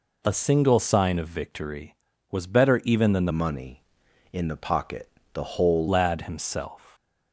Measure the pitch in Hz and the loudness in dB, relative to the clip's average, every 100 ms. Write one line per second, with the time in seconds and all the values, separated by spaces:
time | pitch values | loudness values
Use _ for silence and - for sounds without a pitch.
0 | _ _ 107 - - 143 135 117 - 104 | _ _ -2 -2 2 2 6 4 4 2
1 | 92 87 82 82 73 - 76 73 73 _ | 2 0 -4 -8 -8 -8 -8 -8 -12 _
2 | _ _ _ 95 90 113 135 123 - 113 | _ _ _ -8 0 2 4 2 2 2
3 | 110 95 87 80 82 69 65 64 _ _ | 4 4 0 0 -2 -4 -10 -18 _ _
4 | _ _ _ 90 85 76 - 80 - - | _ _ _ -6 -6 -6 -2 -2 -2 -14
5 | - _ _ 76 71 - 87 82 82 92 | -14 _ _ -10 -8 0 2 2 2 2
6 | 87 82 78 80 - - 71 - - _ | 2 -2 -8 -10 -8 -8 -10 -16 -20 _
7 | _ _ _ | _ _ _